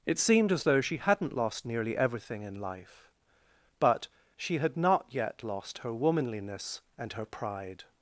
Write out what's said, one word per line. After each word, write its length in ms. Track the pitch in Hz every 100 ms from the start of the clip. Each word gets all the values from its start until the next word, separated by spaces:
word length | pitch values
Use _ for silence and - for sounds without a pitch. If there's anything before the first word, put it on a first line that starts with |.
It 140 | - 165
seemed 320 | - 226 214
as 120 | 180
though 180 | 160 139
she 160 | 127 165
hadn't 380 | - 202 160
lost 300 | 127 113 -
nearly 320 | 113 117 110 120
everything 460 | 127 117 - 107
in 160 | 104 98
life, 480 | 98 92 92 - - _ _ _ _ _ _ _
but 280 | 135 117 - _ _ _
she 220 | - 165
had 180 | 156 151
not 300 | 180 190 -
yet 320 | 131 110 -
lost 360 | 113 98 - -
her 140 | 120
womanliness 880 | 113 151 165 127 107 101 98 - - _ -
and 160 | 113
her 120 | - 107
pride. 580 | - 110 101 95 95 - _